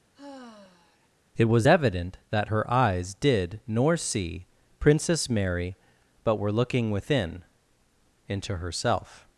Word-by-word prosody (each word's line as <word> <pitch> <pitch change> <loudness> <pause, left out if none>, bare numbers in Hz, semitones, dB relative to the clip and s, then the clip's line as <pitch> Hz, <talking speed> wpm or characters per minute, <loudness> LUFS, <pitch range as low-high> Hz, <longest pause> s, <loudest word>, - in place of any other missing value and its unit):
It 115 - +5
was 115 +3 +5
evident 110 - +4
that 105 -1 -1
her 110 +2 -1
eyes 100 -7 +2
did 110 -5 0
nor 125 +10 +2
see 95 - -4 0.4
Princess 150 0 +3
Mary 90 -4 -2 0.5
but 110 -2 +2
were 105 +1 -2
looking 120 -1 0
within... 100 - -2 0.9
into 100 0 -5
herself... 85 -1 -3
105 Hz, 110 wpm, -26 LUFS, 95-125 Hz, 0.9 s, It